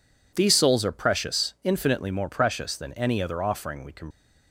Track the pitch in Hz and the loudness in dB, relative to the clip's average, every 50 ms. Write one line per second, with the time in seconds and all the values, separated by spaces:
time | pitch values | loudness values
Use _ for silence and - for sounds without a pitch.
0 | _ _ _ _ _ _ _ - 190 208 - - 160 135 127 117 104 98 85 - | _ _ _ _ _ _ _ 2 4 4 6 6 6 6 6 4 2 -2 -4 0
1 | - 120 98 - - - - - - - _ _ - 185 196 - - 143 127 - | 0 0 2 2 -2 -4 -4 -4 -4 -4 _ _ -2 -2 -2 2 2 0 0 0
2 | - 98 95 98 98 90 - - 127 113 - - 65 - - - 78 67 - - | -2 -4 -2 -4 -4 -4 0 2 2 2 2 -2 -8 -8 -8 -10 -10 -12 -6 -4
3 | 123 123 120 104 92 85 85 85 92 104 104 - - 80 73 69 65 71 - - | -2 0 0 0 -2 -2 -2 -2 -2 -2 -2 -4 -6 -10 -10 -10 -12 -16 -14 -14
4 | 80 78 - _ _ _ _ _ _ _ | -14 -14 -16 _ _ _ _ _ _ _